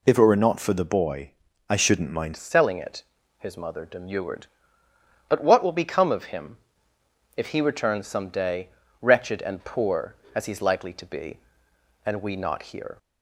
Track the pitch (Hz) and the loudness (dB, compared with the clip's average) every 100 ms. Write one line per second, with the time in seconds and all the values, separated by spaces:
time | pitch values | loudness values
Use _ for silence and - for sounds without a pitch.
0 | - 123 110 101 113 - - 92 85 101 | 6 8 6 6 4 2 -2 -2 0 0
1 | 80 69 69 _ _ _ _ 104 - 92 | 0 -4 -12 _ _ _ _ 0 2 2
2 | 76 80 80 80 - 170 131 90 - - | 0 -4 -6 -8 0 2 4 0 -10 -14
3 | _ _ _ _ 104 90 85 85 82 90 | _ _ _ _ -12 -10 -10 -10 -12 -12
4 | 90 98 85 - - _ _ _ _ _ | -6 -6 -6 -10 -14 _ _ _ _ _
5 | _ _ _ 151 147 233 185 165 160 - | _ _ _ 2 6 6 6 -4 -2 2
6 | 185 101 - 85 76 113 _ _ _ _ | 2 0 -4 -12 -12 -20 _ _ _ _
7 | _ _ _ - 117 156 147 139 113 104 | _ _ _ -10 -2 0 0 0 -2 -2
8 | 95 104 95 98 92 90 92 _ _ _ | -4 -6 -4 -4 -2 -4 -8 _ _ _
9 | 120 120 - 110 - 95 - - 104 87 | 4 4 4 -6 -6 -8 -6 -2 0 -2
10 | - - _ 110 - 98 98 95 90 87 | -6 -14 _ -8 -6 -2 0 0 -4 -14
11 | 90 71 78 - _ _ _ _ _ _ | -12 -10 -10 -14 _ _ _ _ _ _
12 | 107 104 104 95 92 - - 101 - - | -6 -4 -4 -4 -4 -4 -8 -12 -12 -16
13 | _ _ | _ _